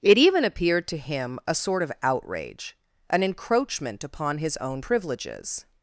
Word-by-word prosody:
It 205 +1 +9
even 355 +5 +8
appeared 175 -4 +2
to 165 - -4
him 130 -3 -5
a 165 - +1
sort 185 +2 +1
of 160 - -5
outrage, 130 -1 -3 0.4
an 175 - +4
encroachment 190 - -1
upon 145 +1 -4
his 155 -1 -1
own 130 +1 -6
privileges. 240 - -3
165 Hz, 155 wpm, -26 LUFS, 135-190 Hz, 0.4 s, It